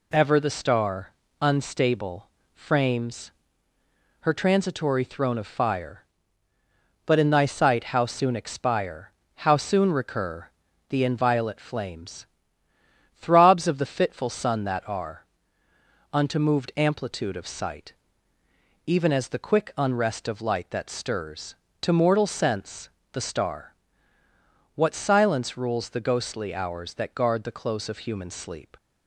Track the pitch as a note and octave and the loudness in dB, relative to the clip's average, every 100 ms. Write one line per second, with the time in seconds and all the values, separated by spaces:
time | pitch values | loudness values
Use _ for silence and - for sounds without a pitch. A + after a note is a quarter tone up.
0 | _ D#3 C#3+ D3+ D3 - - A#2 G#2 F#2+ | _ 2 4 4 2 -2 2 2 2 -4
1 | F#2+ _ _ _ D3 C#3+ - - B2+ A#2 | -10 _ _ _ 2 2 -2 0 0 0
2 | G2 F2+ _ _ _ _ - D3 C3+ A#2+ | -6 -10 _ _ _ _ 0 2 2 0
3 | A#2 - - _ _ _ _ _ _ _ | -4 -10 -18 _ _ _ _ _ _ _
4 | _ _ - D3+ F#3+ G3 F#3+ - D3+ C3 | _ _ -2 0 2 2 0 -4 -2 0
5 | B2 - C3 A#2 G2+ - A#2 F#2+ D#2 - | -2 -2 -2 -2 -6 -2 0 0 -6 -16
6 | _ _ _ _ _ _ _ _ _ _ | _ _ _ _ _ _ _ _ _ _
7 | - D#3 D3 D3 C#3+ - D3 A#2+ - B2+ | 2 4 6 4 2 2 2 2 0 0
8 | A#2+ - C3+ A#2 - - B2+ A2+ F#2+ D#2+ | 0 0 -2 -2 -8 -4 -2 -2 -4 -10
9 | - _ _ - D#3 D3 - G3 G3 D3 | -18 _ _ -2 2 2 4 2 2 0
10 | - A#2 F#2 E2 - _ _ _ _ C3+ | -2 -4 -4 -8 -14 _ _ _ _ 0
11 | B2+ A#2+ B2 A#2+ A2+ - - A#2+ G2 E2 | 0 2 2 2 0 -8 -8 -8 -6 -10
12 | F2 - - _ _ _ _ _ _ _ | -16 -18 -20 _ _ _ _ _ _ _
13 | _ _ - E3+ F3 F#3 F3 C#3 C#3 - | _ _ 4 8 8 8 2 -2 -4 0
14 | F3+ - A#2+ - B2 A2+ G2+ F#2 - G2 | -2 0 -6 -2 -2 -2 -2 -6 -6 -8
15 | E2 D2+ _ _ _ _ _ _ _ _ | -8 -12 _ _ _ _ _ _ _ _
16 | _ D3 D3 D#3 D3+ D3 B2+ - D3+ D#3 | _ -2 0 0 2 0 -2 0 0 0
17 | B2+ - G#2 F2+ - - F2+ D2+ - _ | -8 -6 -6 -6 -10 -8 -8 -8 -18 _
18 | _ _ _ _ _ _ _ _ - F3 | _ _ _ _ _ _ _ _ -2 2
19 | D#3+ C3+ B2 - - G#3+ - - C3+ B2 | 2 2 -2 -8 0 0 0 -2 -2 0
20 | A2+ - - G#2+ A2 F#2+ - G2+ - - | -2 -2 -8 -4 -2 -4 -4 -8 -8 -10
21 | - G2+ D#2 D#2 - - _ _ - E3+ | -4 -4 -6 -14 -16 -20 _ _ 0 4
22 | E3+ G3+ G#3 - D3 G2+ - - - _ | 4 4 0 0 0 0 -6 -18 -20 _
23 | _ C3 - - F#2+ D2+ - _ _ _ | _ -8 -6 -2 -2 -4 -14 _ _ _
24 | _ _ _ _ _ _ _ - D#3 - | _ _ _ _ _ _ _ 0 0 0
25 | - G3+ G#3 C#3 A#2+ - B2 A#2+ - B2 | 2 4 4 2 -4 -4 -2 -2 -4 -4
26 | A#2+ B2 - A2 G2+ F#2+ F#2 F2 F2 - | 0 0 -2 -8 -6 -4 -6 -6 -10 -8
27 | G#2+ - A#2+ A2+ A2+ - B2 G#2+ - G#2+ | -8 0 0 0 -4 -6 -6 -4 -6 -8
28 | - G#2 F2 - - E2 - - _ _ | -8 -8 -8 -12 -12 -14 -14 -20 _ _